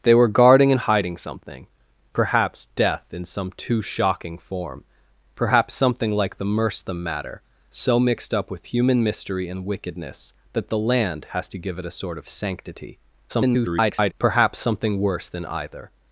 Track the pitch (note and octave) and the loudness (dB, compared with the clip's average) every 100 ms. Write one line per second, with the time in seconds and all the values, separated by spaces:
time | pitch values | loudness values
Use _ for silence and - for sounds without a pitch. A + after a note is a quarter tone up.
0 | A#2 A#2 A#2 G#2 B2 C3+ C#3 C3 A#2 G#2+ | 6 6 6 8 8 8 6 4 2 0
1 | F#2 F2 - C2+ - C2+ - _ _ _ | 0 -8 -10 -12 -14 -16 -18 _ _ _
2 | _ - G#2+ A#2 G2 - - - G#2 - | _ -2 0 2 0 -4 -10 0 0 0
3 | _ F2 F2+ - F#2 - - A2+ - - | _ -10 -8 -6 -6 -8 -2 -2 -2 0
4 | G2 F2+ E2+ E2 - F#2 E2 C2 _ _ | 0 0 -8 -12 -10 -8 -8 -10 _ _
5 | _ _ _ - A2+ A#2 - - C3 B2 | _ _ _ -4 4 4 4 2 0 2
6 | A2+ G#2 G2 - G2+ G#2+ A2 - - F2 | -2 0 -2 -2 -2 0 0 -2 -8 -6
7 | F2 D2+ C#2+ - _ _ _ - - A#2+ | -6 -6 -8 -14 _ _ _ -4 2 2
8 | B2 A#2 - G#2+ - F#2 - A#2+ B2+ B2 | 2 0 -2 -4 -4 -10 -4 0 2 4
9 | A2 - - F#2 F2+ F#2 F#2 G2 F#2 F2 | 2 -2 -6 -6 -4 -6 -6 -6 -6 -10
10 | D2 - - _ _ A#2 - A2 A2 B2 | -12 -12 -18 _ _ -6 -2 -2 0 0
11 | G2+ D#2 - F2+ - F#2+ F#2 F2 E2+ - | 0 -4 -6 -8 -6 -8 -8 -8 -6 -6
12 | F#2 E2 - - G2+ F#2 - - - - | -6 -8 -8 -6 -6 -6 -12 -14 -16 -16
13 | _ _ _ A#2 B2+ B2 G#2+ E2+ A2 - | _ _ _ 0 2 2 2 2 0 2
14 | G#2 - A#2 A#2+ A2 - A#2+ G#2+ A2 G2 | 0 2 0 4 2 0 -2 0 0 0
15 | G2 F2 - F2 E2+ D#2+ D2+ D2 - _ | 0 -2 -6 -8 -6 -6 -8 -12 -18 _
16 | _ | _